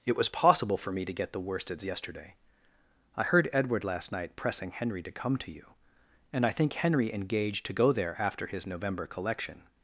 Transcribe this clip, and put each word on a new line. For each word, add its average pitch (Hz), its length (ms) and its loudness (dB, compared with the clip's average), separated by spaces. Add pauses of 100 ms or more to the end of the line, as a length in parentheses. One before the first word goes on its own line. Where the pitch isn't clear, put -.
It 120 100 4
was 113 140 4
possible 123 500 6
for - 140 -6
me 95 140 -2
to 95 80 -4
get 92 180 -4
the 95 100 -6
worsteds 92 420 -6
yesterday. 85 520 -8 (800)
I 110 80 0
heard 165 280 4
Edward 123 320 0
last 90 280 -4
night 90 240 -6
pressing 95 360 -4
Henry 104 300 -4
to 87 100 -10
come 131 260 -2
to - 140 -8
you, 76 140 -16 (680)
and 123 140 2
I 110 60 2
think 151 220 2
Henry 139 400 2
engaged 104 520 -2
to 107 80 -6
go 123 180 6
there 90 280 0
after 101 260 0
his 92 200 -6
November 90 400 -4
collection. - 580 -6 (200)